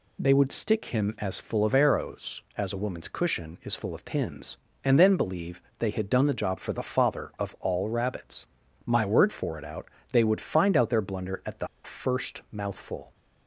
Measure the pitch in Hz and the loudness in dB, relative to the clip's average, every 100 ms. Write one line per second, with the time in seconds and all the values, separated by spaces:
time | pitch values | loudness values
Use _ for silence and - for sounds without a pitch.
0 | _ - 135 139 139 - - 220 - 113 | _ -2 2 4 4 4 4 2 0 0
1 | 101 - 101 - - 110 104 131 147 95 | 0 0 -2 -2 -2 2 4 4 4 2
2 | 71 - - - _ - 98 95 101 85 | -2 -6 -8 -8 _ -6 -4 -2 -2 -4
3 | - - 175 - 80 87 101 - 98 80 | -8 -4 -4 -2 -8 -10 -10 -6 -6 -6
4 | - 147 107 71 - - _ _ 135 135 | -4 -2 -2 -4 -8 -10 _ _ 2 6
5 | 196 180 98 92 85 87 _ _ 113 113 | 6 4 0 -4 -6 -10 _ _ -2 -2
6 | 101 127 143 135 98 92 - 95 - - | 0 2 2 0 -2 -2 -4 -6 -2 2
7 | 120 - 76 - 101 - 95 90 104 117 | 2 0 -12 -6 -6 -2 -2 -2 -2 -2
8 | 123 - - - - _ _ _ - 120 | -2 -4 -6 -8 -8 _ _ _ 0 0
9 | 101 113 208 - 87 78 73 80 - - | 4 4 4 0 -4 -4 -8 -10 -12 -20
10 | _ 120 113 107 - 156 202 165 117 113 | _ 2 4 0 2 2 4 2 2 0
11 | 98 95 92 95 - - - _ - - | 0 -6 -4 -6 -6 -8 -10 _ -16 -4
12 | 131 127 - - _ 104 101 - - 80 | -2 0 -2 -8 _ -6 -6 -6 -8 -10
13 | - _ _ _ | -10 _ _ _